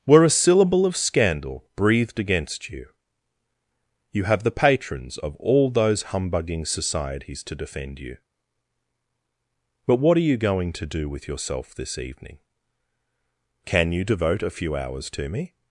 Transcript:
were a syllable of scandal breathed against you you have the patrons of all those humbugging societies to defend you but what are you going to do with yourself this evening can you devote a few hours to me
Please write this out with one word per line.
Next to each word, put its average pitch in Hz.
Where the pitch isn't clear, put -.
were 156
a 165
syllable 185
of 185
scandal 73
breathed 113
against 95
you 65
you 98
have 104
the 117
patrons 73
of 73
all 135
those 110
humbugging 85
societies 71
to -
defend 69
you 64
but 123
what 160
are 170
you 147
going 95
to -
do 78
with 71
yourself 67
this -
evening 64
can 85
you 87
devote 85
a 87
few 80
hours 65
to 71
me 135